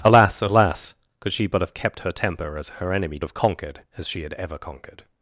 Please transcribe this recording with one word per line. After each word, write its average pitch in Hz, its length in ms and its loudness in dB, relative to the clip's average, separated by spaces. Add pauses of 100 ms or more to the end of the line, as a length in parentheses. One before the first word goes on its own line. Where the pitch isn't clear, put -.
Alas, 107 380 6
alas! 104 540 4 (240)
could 98 120 -4
she 110 140 0
but 95 160 0
have - 140 -4
kept - 240 -2
her 92 120 -4
temper 80 460 -4
as 73 120 -8
her 90 220 -4
enemy 85 320 -2
have 78 100 -8
conquered 82 460 0 (180)
as 82 100 -6
she 87 160 -6
had 76 120 -10
ever 80 240 -8
conquered. - 460 -14 (180)